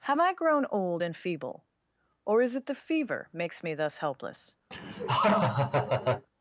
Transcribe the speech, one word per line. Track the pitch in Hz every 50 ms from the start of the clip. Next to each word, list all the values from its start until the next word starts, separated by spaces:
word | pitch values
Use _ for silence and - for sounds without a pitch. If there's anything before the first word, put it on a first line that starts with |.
| -
"Have | - 285 302
I | 339 370 370
grown | - 330 320 302 285 262
old | - - 208 190 180 170 165
and | 175 175
feeble, | 160 - - 180 175 - 127 123 - - _ _ _ _ _ _ _ _ _ _ _ _ _
or | - 214 226 254
is | 247 240
it | 269 254
the | - 277
fever | - - - 320 311 294 214 143 - - _
makes | - 165 170 170 - - -
me | 165 156
thus | 147 156 151 -
helpless?" | - 165 147 135 - - - - - - - - _ _ _ - - - - - - - - - - - 208 - - 170 127 107 131 135 - - 135 - - 131 123 - 131 127 - - _ _ _